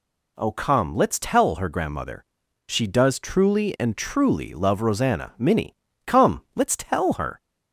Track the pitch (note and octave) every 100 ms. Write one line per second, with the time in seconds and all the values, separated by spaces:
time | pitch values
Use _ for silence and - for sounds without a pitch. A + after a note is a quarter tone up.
0 | _ _ _ - A2 - - B2+ D#2+ F2+
1 | G#3+ - - A#3 F#3+ E2 F#2+ D#2+ D#2 D2
2 | B1+ G1+ _ _ _ _ - - A2 B2
3 | C3+ - - - G3 G#3 G#3 - A#2 -
4 | - C#4 C#4 F#2 A#1 - F#2+ G2 A2+ G#2
5 | C3 F2+ B1 - C3 - - _ _ _
6 | - B3+ G#3+ D2+ _ - C#4 - - -
7 | F4+ - C2 - _ _ _